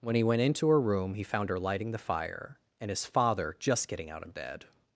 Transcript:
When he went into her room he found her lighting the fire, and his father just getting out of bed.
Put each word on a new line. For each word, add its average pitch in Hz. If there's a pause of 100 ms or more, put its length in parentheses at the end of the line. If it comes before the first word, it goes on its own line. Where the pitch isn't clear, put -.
When 117
he 117
went 117
into 151
her 151
room 98
he 104
found 101
her 92
lighting 98
the 113
fire, - (220)
and 107
his 98
father 104
just -
getting 82
out 80
of 85
bed. 65 (300)